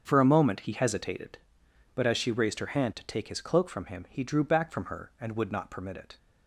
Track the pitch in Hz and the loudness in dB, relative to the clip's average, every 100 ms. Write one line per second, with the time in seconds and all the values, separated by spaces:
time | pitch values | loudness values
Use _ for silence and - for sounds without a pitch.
0 | - 139 131 156 139 95 - 110 127 101 | 4 6 8 6 6 2 -6 0 0 0
1 | - 92 - - _ _ _ _ _ - | -6 -8 -10 -16 _ _ _ _ _ 0
2 | 120 113 127 110 107 - 98 143 123 - | 2 2 0 0 0 -2 -4 -2 -2 -4
3 | - 117 - - - 165 180 - 90 92 | -8 -8 -6 -10 2 2 2 -6 -8 -12
4 | 95 - 127 151 143 160 160 - 90 82 | -10 -8 -2 0 2 2 0 -6 -6 -10
5 | 82 _ 113 110 104 101 - - 95 82 | -12 _ -6 -4 -2 -4 -6 -10 -10 -10
6 | - - _ _ | -14 -20 _ _